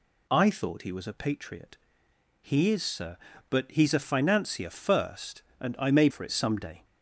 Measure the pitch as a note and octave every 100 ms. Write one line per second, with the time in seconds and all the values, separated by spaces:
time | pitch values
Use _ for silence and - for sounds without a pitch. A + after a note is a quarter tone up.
0 | _ _ _ C#3 G3+ - F2 - G2 F#2
1 | F#2+ - D3 D3 - F2 - - _ _
2 | _ _ _ _ - C#3 F#3+ G#3+ - -
3 | E2+ E2+ - - _ C3 C3 - D3+ D3+
4 | - C3+ D3 G#3 - - E2+ - - F3+
5 | F2+ - - - _ _ B2+ - C3+ C#3+
6 | D3+ - F#2 - A2+ G#2 E2 D#2+ _ _